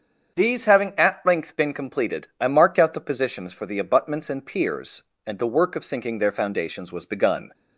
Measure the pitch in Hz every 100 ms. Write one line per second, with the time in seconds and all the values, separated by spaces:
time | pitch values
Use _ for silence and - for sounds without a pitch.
0 | _ _ _ - 226 247 214 196 196 -
1 | 175 185 - 170 - - 147 139 135 -
2 | 110 80 - _ 127 143 180 180 160 160
3 | - 127 131 - 90 - 95 101 92 127
4 | - 151 - 135 - 202 117 69 67 -
5 | _ _ - 101 120 131 175 160 - 131
6 | 117 110 104 101 104 98 82 - 87 87
7 | - 101 104 76 53 _ _